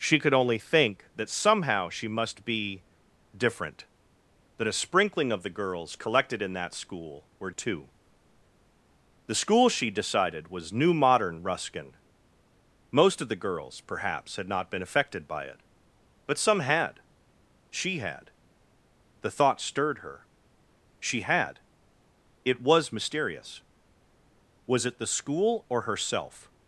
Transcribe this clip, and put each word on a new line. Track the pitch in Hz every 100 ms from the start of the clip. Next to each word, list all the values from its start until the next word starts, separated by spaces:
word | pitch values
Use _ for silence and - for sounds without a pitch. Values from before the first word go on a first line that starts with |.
She | - 151
could | 151
only | 131 123
think | 113 - 160 123 95 - -
that | 110
somehow | - 208 214 147 101 87
she | - 110
must | 110 113 -
be | - 110 104 95 _ _ _ _ _ 98
"different"; | 120 - 80 - - _ _ _ _ _ _ -
that | 110
a | -
sprinkling | - 180 202 - 135
of | 104
the | 95
girls | 92 95 87 80 -
collected | 113 123 135 113
in | 98
that | 92 87
school | - - 90 80 69 _ _
were | 95 90
too. | 123 85 67 _ _ _ _ _ _ _ _ _ _ _ _ _ -
The |
school | 110 - 220 247
she | - 113
decided | 101 - 107 90 80 82
was | 90 82
new | 110 165
modern | 165 131 127 95 82
Ruskin. | 92 90 - 87 69 - _ _ _ _ _ _ _ _ _
Most | 131 190 -
of | 123
the | 101
girls | 101 85 65 -
perhaps | - 87 98 76 - -
had | 92
not | 95 92
been | 95
affected | 90 143 139 92 76
by | 78 67
it. | - _ _ _ _ _ _ -
But | 147
some | - 208
had. | 131 160 139 - _ _ _ _ _ _ _
She | - 185 175
had. | 98 67 - _ _ _ _ _ _ _ _ _
The | -
thought | - 143 110
stirred | - - 147 120
her. | 78 69 _ _ _ _ _ _ _ _
She | - 120
had. | 98 170 80 67 _ _ _ _ _ _ _ _ 127
It | 127
was | 127 165 -
mysterious. | 110 - 151 120 71 - - _ _ _ _ _ _ _ _ _ _ -
Was | 123 123
it | -
the | 110
school | - - 156 214 233 _
or | 120
herself? | 110 101 - 104 73 - - _